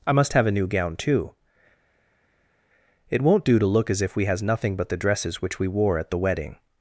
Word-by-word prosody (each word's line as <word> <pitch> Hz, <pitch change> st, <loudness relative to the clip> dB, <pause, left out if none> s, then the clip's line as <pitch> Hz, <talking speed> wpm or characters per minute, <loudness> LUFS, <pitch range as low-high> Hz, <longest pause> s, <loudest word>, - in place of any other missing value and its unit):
I 140 Hz, -, +3 dB
must 140 Hz, 0 st, +3 dB
have 130 Hz, -5 st, +4 dB
a -, -, +2 dB
new 100 Hz, -1 st, 0 dB
gown 90 Hz, -3 st, -2 dB
too. -, -, -1 dB, 1.8 s
It -, -, 0 dB
won't 190 Hz, +8 st, +4 dB
do 120 Hz, -3 st, +5 dB
to 105 Hz, -, +2 dB
look 110 Hz, +2 st, +1 dB
as 95 Hz, +1 st, 0 dB
if 95 Hz, +2 st, -3 dB
we 100 Hz, -, +1 dB
has 95 Hz, -1 st, -1 dB
nothing 110 Hz, -1 st, -2 dB
but 90 Hz, -, -4 dB
the 90 Hz, -, -3 dB
dresses 95 Hz, -3 st, -2 dB
which 95 Hz, -, -5 dB
we 95 Hz, -, -1 dB
wore 100 Hz, -3 st, 0 dB
at 80 Hz, -, -7 dB
the 90 Hz, -, -3 dB
wedding!" 90 Hz, -5 st, -3 dB
100 Hz, 230 wpm, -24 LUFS, 90-110 Hz, 1.8 s, do